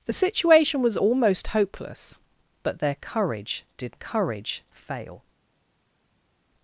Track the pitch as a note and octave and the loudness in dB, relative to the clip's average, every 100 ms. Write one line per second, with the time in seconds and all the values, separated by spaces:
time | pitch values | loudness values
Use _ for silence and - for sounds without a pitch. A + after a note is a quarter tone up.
0 | - A3 - - E4+ D#4+ D4+ C#4 B3 G3+ | 4 4 4 0 6 6 6 0 0 2
1 | G#3+ B3+ A3+ F#3+ - A3 G3+ - - - | 0 2 2 2 0 0 -2 -4 -12 -4
2 | - - _ _ _ _ - F2+ D3 C#3+ | -4 -4 _ _ _ _ -8 -4 -4 -4
3 | - A3+ F3+ G#2+ G#2 - _ - B2 _ | -6 -4 -2 -4 -8 -12 _ -12 -12 _
4 | - A3+ E3 G#2+ G2+ - _ - - B2+ | -6 -2 -2 -4 -8 -12 _ -20 -12 -10
5 | F#2 F2+ _ _ _ _ _ _ _ _ | -10 -18 _ _ _ _ _ _ _ _
6 | _ _ _ _ _ _ | _ _ _ _ _ _